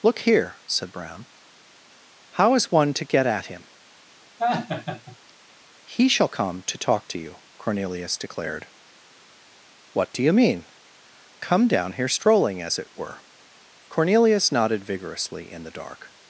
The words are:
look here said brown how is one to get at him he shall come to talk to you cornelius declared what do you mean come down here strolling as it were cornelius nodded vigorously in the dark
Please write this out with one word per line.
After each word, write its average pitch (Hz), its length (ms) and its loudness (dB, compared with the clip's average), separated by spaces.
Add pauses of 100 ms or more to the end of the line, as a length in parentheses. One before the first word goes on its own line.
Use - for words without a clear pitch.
look 226 160 2
here 147 460 2
said - 260 -6
brown 87 360 -12 (1040)
how 226 240 4
is - 160 0
one 147 240 4
to - 180 -4
get 131 140 4
at 104 180 -2
him - 260 -16 (2000)
he - 240 2
shall - 220 2
come 92 340 -4
to - 140 -8
talk 110 300 0
to - 100 -10
you 78 240 -12 (160)
cornelius 92 580 -4
declared - 520 -8 (1200)
what - 220 -2
do 120 80 -4
you 147 100 4
mean 180 400 2 (680)
come 220 260 2
down 92 260 0
here 127 140 -4
strolling 131 540 2
as 85 160 -6
it - 180 -10
were - 280 -10 (680)
cornelius 208 600 2
nodded 110 320 0
vigorously 87 680 -8
in 85 140 -14
the 80 120 -14
dark - 400 -16 (140)